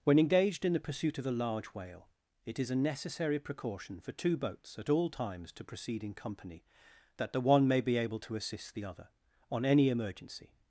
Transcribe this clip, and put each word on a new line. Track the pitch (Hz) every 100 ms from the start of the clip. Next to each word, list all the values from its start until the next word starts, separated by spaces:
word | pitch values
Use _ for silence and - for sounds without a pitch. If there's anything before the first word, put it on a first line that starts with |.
When | - 147
engaged | 156 185 202 175
in | 185
the | 170
pursuit | - 143 160 143
of | 131
a |
large | 120 120 110 -
whale, | 104 92 87 - _ _ _
it | - 117
is | 127
a |
necessary | 127 143 135 - - 156 147
precaution | - 139 123 98 - 90
for | -
two | - 175
boats | 160 117 87 - -
at | 107
all | 151 170
times | - 113 90 85
to | -
proceed | 90 110 - 110
in | 107
company, | 101 117 101 92 85 _ _ - - _ -
that | 110
the | 131
one | 127 139 131
may | 131
be | 123 120
able | 117 110
to | -
assist | 110 - 107 -
the | -
other, | 98 87 - _ _ _ _
on | 120
any | 131 143 135
emergency. | 120 107 - - - - _ _